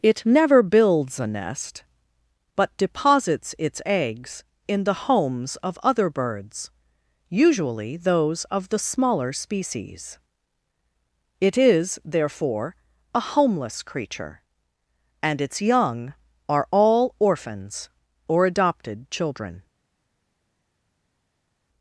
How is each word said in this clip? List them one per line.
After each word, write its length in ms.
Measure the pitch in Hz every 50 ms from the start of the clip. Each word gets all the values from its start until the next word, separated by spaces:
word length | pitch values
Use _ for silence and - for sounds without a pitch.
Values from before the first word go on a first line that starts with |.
It 220 | - 220 214 - -
never 380 | 220 240 302 320 285 277 254 214
builds 560 | 175 202 220 226 202 175 156 139 131 - -
a 80 | 123
nest, 560 | 107 107 104 95 87 131 - - - _ - _ _ _ _ _ _ _ _ _ _ _ _ _ _ _
but 200 | - 196 - _
deposits 760 | - 196 185 _ - - 285 285 277 - 180 151 - - - - -
its 220 | 156 147 _ - -
eggs 580 | - 202 185 147 117 110 120 127 - - - _ _ _ _ _
in 160 | - 202 202 196
the 240 | 202 190 - -
homes 500 | - 269 214 156 131 127 123 123 135 -
of 200 | - - 180 175 - -
other 260 | 254 262 - 202 165
birds, 640 | 143 139 127 120 110 101 98 107 - - - - _ _ _ _ _ _ _ _ _ _ _ _
usually 680 | 170 202 302 349 294 202 156 127 113 110 107 110 143
those 460 | 170 170 185 180 170 151 151 165 165 -
of 240 | - - 196 185 -
the 100 | 220 208
smaller 520 | - - - - 262 254 226 156 123 127
species. 840 | 139 - - _ 214 196 180 - - 117 98 - 90 - - - - _ _ _ _ _ _ _ _ _ _ _ _ _ _ _ _ _ _ _ _ _ _ _ _ _
It 180 | 190 196 -
is, 420 | 247 262 254 196 160 165 190 - - _
therefore, 720 | 156 147 165 151 143 - - 160 139 113 104 113 160 - _ _ _ _ _ _ _ -
a 60 | 240
homeless 640 | 214 - - 294 285 254 202 156 127 107 - - -
creature, 580 | - - 143 107 - - - 95 73 78 _ _ _ _ _ _ _ _ _ _ _ _ _ _ _ _ _
and 180 | - 156 151 139
its 220 | 143 135 - -
young 520 | 202 220 247 254 214 139 117 120 120 131 - _ _ _ _ _ _ -
are 180 | 147 143 - _
all 420 | - 202 208 220 226 233 247 254 _ _
orphans 680 | 214 202 175 - - 117 107 98 95 101 - - - _ _ _ _ _ _ _ _
or 200 | - 160 170 185
adopted 640 | 185 175 202 190 175 - _ - 117 104 107 135 _
children. 500 | - - 175 151 135 - 110 92 85 92 _ _ _ _ _ _ _ _ _ _ _ _ _ _ _ _ _ _ _ _ _ _ _ _ _ _ _ _ _ _ _ _ _ _ _ _ _ _ _ _ _ _ _ _